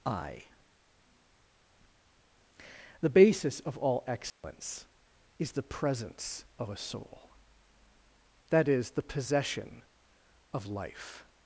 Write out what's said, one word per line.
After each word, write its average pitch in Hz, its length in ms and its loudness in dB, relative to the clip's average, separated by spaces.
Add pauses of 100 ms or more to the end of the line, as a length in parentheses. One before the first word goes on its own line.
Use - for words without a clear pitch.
(i). 147 380 -6 (2500)
The 160 80 2
basis 190 520 8
of 143 160 -6
all 127 300 2
excellence - 800 -10 (520)
is 156 140 -4
the 135 100 -4
presence - 840 -6 (140)
of 117 100 -6
a 98 80 -8
soul, - 540 -12 (1200)
that 156 180 6
is, 131 240 2
the - 120 -4
possession - 800 -4 (680)
of 101 140 -6
life. - 580 -10 (200)